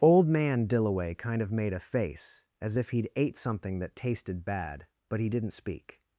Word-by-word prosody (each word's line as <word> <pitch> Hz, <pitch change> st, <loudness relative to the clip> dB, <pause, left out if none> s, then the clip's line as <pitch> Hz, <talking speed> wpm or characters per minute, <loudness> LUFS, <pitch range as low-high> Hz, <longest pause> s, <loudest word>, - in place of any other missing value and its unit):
Old 170 Hz, +2 st, +11 dB
man 145 Hz, -7 st, +4 dB
Dillaway 100 Hz, -7 st, +2 dB
kind 115 Hz, +4 st, -1 dB
of 105 Hz, -, -6 dB
made 105 Hz, -3 st, 0 dB
a 90 Hz, -, -3 dB
face, -, -, -4 dB
as 110 Hz, +3 st, 0 dB
if 125 Hz, -, -1 dB
he'd 115 Hz, -2 st, 0 dB
ate 145 Hz, +2 st, +2 dB
something 100 Hz, -6 st, -3 dB
that 90 Hz, -, -7 dB
tasted 95 Hz, -8 st, -3 dB
bad, 85 Hz, -8 st, -4 dB, 0.2 s
but 110 Hz, -, -1 dB
he 110 Hz, -, +1 dB
didn't 110 Hz, -3 st, -1 dB
speak. -, -, -8 dB
110 Hz, 195 wpm, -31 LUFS, 95-120 Hz, 0.2 s, Old